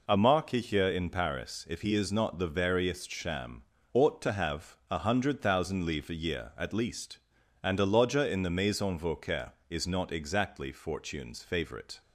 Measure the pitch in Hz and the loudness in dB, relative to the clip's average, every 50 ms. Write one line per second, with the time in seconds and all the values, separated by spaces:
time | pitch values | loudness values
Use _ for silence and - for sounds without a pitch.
0 | _ - 104 98 107 123 147 160 156 - - 123 107 - 104 101 95 95 82 90 | _ 4 4 6 8 6 6 6 2 0 -4 -4 -2 2 2 4 4 4 2 0
1 | 90 85 87 92 87 78 69 64 58 - - - - - 82 - - 104 104 104 | -2 -2 -2 -2 -2 -2 -2 -4 -8 -10 -12 -14 -8 -8 -8 -4 -2 0 0 0
2 | 101 90 98 110 110 - - 82 90 82 73 90 90 90 92 90 92 92 85 - | 0 0 0 0 0 0 -2 -4 -4 -2 0 0 2 2 2 2 2 0 -2 -4
3 | - - - - - 87 78 67 62 60 60 57 - _ _ _ _ _ - 123 | -8 -12 -10 -8 -6 -4 -4 -4 -6 -10 -12 -16 -18 _ _ _ _ _ 4 4
4 | 143 156 - - - 135 104 98 87 76 73 76 - - - _ _ _ 95 87 | 4 4 2 0 -4 -2 0 0 0 -2 -2 -4 -8 -16 -20 _ _ _ -4 -2
5 | 92 107 120 127 123 143 139 - - 104 95 92 90 87 95 95 87 82 80 76 | 0 2 2 2 2 0 -2 0 2 2 2 2 2 0 0 0 0 0 -2 -2
6 | - - 87 80 80 82 73 62 58 55 - - 87 87 95 107 120 98 - - | -4 -6 -6 -2 -2 -2 -2 -2 -6 -10 -8 -8 -6 -4 -2 -2 -2 -2 -4 -8
7 | - - - - _ _ _ _ _ _ _ _ - 92 98 95 101 98 101 113 | -12 -12 -16 -20 _ _ _ _ _ _ _ _ -2 0 2 2 4 6 6 6
8 | 123 117 135 143 143 92 87 95 92 87 87 90 98 104 101 - 104 98 90 80 | 6 6 4 0 2 2 0 0 0 0 0 2 2 0 0 0 -2 -2 -2 -2
9 | 82 85 76 - - - 85 71 58 - - _ _ _ 85 80 - 87 92 92 | -2 -4 -4 -4 -4 -4 -4 -4 -4 -8 -14 _ _ _ -6 -4 -2 0 0 -2
10 | 87 - 82 82 76 73 90 104 98 - - - 71 67 67 - - 82 76 67 | -2 -2 -4 -6 -4 -2 0 0 -2 -2 -4 -8 -8 -8 -10 -8 -6 -6 -6 -6
11 | - - - 73 64 58 58 - - - 90 87 78 - 62 52 - - - - | -6 -8 -10 -8 -10 -10 -12 -14 -8 -2 -2 -2 -2 -2 -6 -14 -12 -14 -18 -18
12 | _ _ | _ _